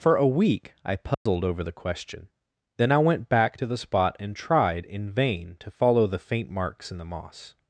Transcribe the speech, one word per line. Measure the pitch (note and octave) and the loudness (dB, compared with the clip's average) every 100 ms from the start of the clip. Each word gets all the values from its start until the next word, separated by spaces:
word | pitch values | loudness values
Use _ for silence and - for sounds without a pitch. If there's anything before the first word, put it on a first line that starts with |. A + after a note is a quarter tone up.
For | E3 | 4
a | D3+ C#3 | 4 4
week | C#3 G#3 A2 - _ | 4 2 0 -4 _
I | - | -6
puzzled | F#2+ - - A2 F2+ | -6 -4 -2 0 0
over | F2+ F2 | 0 -2
the | E2 | -6
question; | - F2+ F2 - E2+ F#2 _ _ _ _ - | -6 -8 -8 -10 -16 -18 _ _ _ _ -2
then | A#2+ | 2
I | C#3+ | 4
went | D#3+ E3 A#2 | 4 2 2
back | A#2+ A2+ - | 2 2 0
to | A#2+ | -6
the | A#2+ | -6
spot | - G2 F#2 - | -2 2 2 -2
and | G#2 | -10
tried | G2+ - D#3+ G2 E2+ | -10 0 2 2 -2
in | E2+ G2+ G2+ | -8 -10 -6
vain | G#2 C3+ F2+ F2 - | -2 -2 -2 -8 -16
to | - | -18
follow | _ B2 A#2+ G#2+ | _ 2 4 2
the | F#2 | 0
faint | - A#2 F#2+ | -4 -6 -4
marks | F#2+ F2+ - - | -6 -6 -6 -14
in | F#2 | -12
the | E2+ | -10
moss. | E2+ - - - _ | -12 -12 -20 -20 _